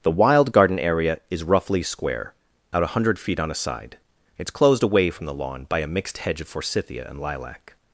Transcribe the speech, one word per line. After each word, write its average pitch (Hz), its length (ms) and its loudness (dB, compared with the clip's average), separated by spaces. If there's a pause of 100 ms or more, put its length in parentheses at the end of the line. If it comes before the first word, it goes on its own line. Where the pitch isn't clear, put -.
"The 82 140 0
wild 135 340 4
garden 95 280 6
area 82 400 0 (100)
is 82 140 -6
roughly 92 400 0
square, 60 500 -6 (380)
out 87 100 0
a 85 120 -2
hundred 113 260 0
feet 87 180 -4
on 80 140 -4
a - 20 -8
side. 57 440 -8 (400)
It's - 120 -8
closed 139 320 4
away 98 280 4
from 80 160 -10
the 71 80 -6
lawn 67 320 -8
by 82 140 -2
a 76 80 -4
mixed 90 320 -6
hedge 85 200 -4
of 78 80 -10
forsythia 65 580 -6
and 67 120 -14
lilac. 71 580 -10 (180)